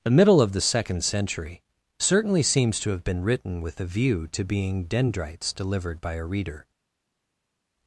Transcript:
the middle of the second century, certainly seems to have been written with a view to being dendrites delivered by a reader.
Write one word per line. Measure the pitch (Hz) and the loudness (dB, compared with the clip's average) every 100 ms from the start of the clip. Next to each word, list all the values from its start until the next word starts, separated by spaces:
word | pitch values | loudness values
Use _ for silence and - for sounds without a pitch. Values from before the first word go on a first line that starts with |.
the | 117 | 6
middle | 131 202 175 | 6 8 8
of | 110 | 6
the | 98 | 2
second | - 120 104 90 | 0 -2 -2 -4
century, | - 104 101 - 78 87 _ _ _ _ | -2 -2 -4 -6 -10 -14 _ _ _ _
certainly | - 190 208 185 | 2 2 2 2
seems | 131 139 120 - | 2 2 2 0
to | 107 | -4
have | 92 | -4
been | 101 90 | -2 -2
written | 87 82 95 87 | 0 -2 -2 -6
with | 82 - | -6 -8
a | 92 | -6
view | 95 135 92 80 | -2 0 0 -4
to | - 101 | -6 -4
being | 104 95 95 87 | -2 -2 -4 -2
dendrites | 110 127 98 80 82 - | 0 0 -2 -8 -8 -10
delivered | - 95 98 87 82 | -6 -4 -4 -4 -6
by | 85 | -6
a | 82 | -6
reader. | 82 98 87 73 - _ _ _ _ _ _ _ _ _ _ _ | -4 -4 -6 -10 -18 _ _ _ _ _ _ _ _ _ _ _